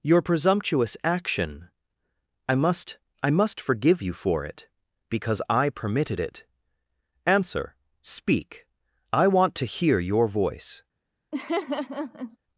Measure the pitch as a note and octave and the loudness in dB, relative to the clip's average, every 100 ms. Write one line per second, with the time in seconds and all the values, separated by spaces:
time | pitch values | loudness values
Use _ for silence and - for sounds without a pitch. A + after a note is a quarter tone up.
0 | D3 E3+ E3+ E3+ E3 G3+ - D3 A#2 - | 6 4 4 2 4 2 2 0 0 0
1 | D#3+ F3 F3 - D#2+ D2 F2 _ _ _ | -2 -2 -2 -2 -4 -6 -18 _ _ _
2 | _ _ _ _ - C3 D#3+ F3 - - | _ _ _ _ -2 2 2 0 -4 -10
3 | _ _ C#3 D#3 G#3+ - - A2+ C3+ F3+ | _ _ 0 2 0 -2 -2 2 2 2
4 | F#2 E2 G2 E2 D2 - - _ _ _ | 0 -2 0 0 -2 -12 -20 _ _ _
5 | _ A2+ A#2 G#2 - A2+ C#3+ - G#2+ A#2 | _ -6 -2 -4 0 0 0 -2 -4 -2
6 | D3+ F2+ E2+ - _ _ _ _ _ _ | -2 -4 -4 -8 _ _ _ _ _ _
7 | _ _ - G3 F#3 - C#2+ _ _ _ | _ _ 0 2 0 -4 -6 _ _ _
8 | - - - - - - _ _ _ _ | -10 -6 0 0 -2 -20 _ _ _ _
9 | _ B2 F#3+ F#3+ F#3 - B2+ - E3+ G#2 | _ 2 4 4 2 0 -6 0 2 2
10 | F2+ G#2+ A2+ G#2 F2+ - - - _ _ | 2 2 2 2 -2 -2 -10 -10 _ _
11 | _ _ _ D4 - E4+ C#4 C#4 C#4+ C#4 | _ _ _ -12 -4 -4 -4 -8 -8 -10
12 | D4 - A#3+ _ _ | -12 -12 -14 _ _